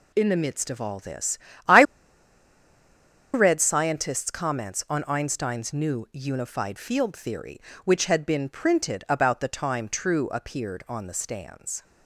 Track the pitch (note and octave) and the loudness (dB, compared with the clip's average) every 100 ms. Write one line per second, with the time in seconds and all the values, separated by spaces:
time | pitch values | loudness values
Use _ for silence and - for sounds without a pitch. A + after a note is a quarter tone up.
0 | _ - G#3+ F3+ D3 - - A#2 G#2+ G2 | _ 0 2 2 0 -4 -6 -4 -6 -6
1 | F#2+ - - - - - - F#3+ C#4+ _ | -10 -6 -6 -6 -12 -8 8 8 8 _
2 | _ _ _ _ _ _ _ _ _ _ | _ _ _ _ _ _ _ _ _ _
3 | _ _ _ B3+ G3 D#3+ - D3+ D#3+ D#3 | _ _ _ 6 6 6 2 2 0 -2
4 | - C3 - - E3 C#3+ G2+ - - D3+ | -4 -4 -6 -4 -2 -2 -4 -8 -4 -4
5 | C#3 C#3+ D3 - C3 A#2+ A2+ C#3+ D#3 B2 | 0 -2 -2 -2 -4 -4 -4 -2 -2 -2
6 | A2+ C#3 C#3 C3 A#2+ - G2+ G2 - B3+ | -6 -8 -4 -4 -4 -4 -6 -8 -4 -2
7 | A#3 - - F#2+ B1+ - - - - F#3 | -2 -4 -8 -8 -10 -16 -20 -8 0 2
8 | - D#3+ D3+ D3+ C3+ - D#4+ E4+ A3+ G2+ | 4 0 2 -2 -2 -2 2 2 0 -8
9 | - C#3+ C3 B2 C3 - C#3 B2 A2 - | -2 2 2 2 -4 -4 -4 -4 -4 -4
10 | F#3 E3 B2 A#2+ - C#3 G#2+ F2+ - A#2 | 0 0 0 -4 -8 -6 -6 -8 -8 -8
11 | F#2 - - G#2+ D2+ - - - _ _ | -6 -8 -8 -10 -10 -14 -12 -12 _ _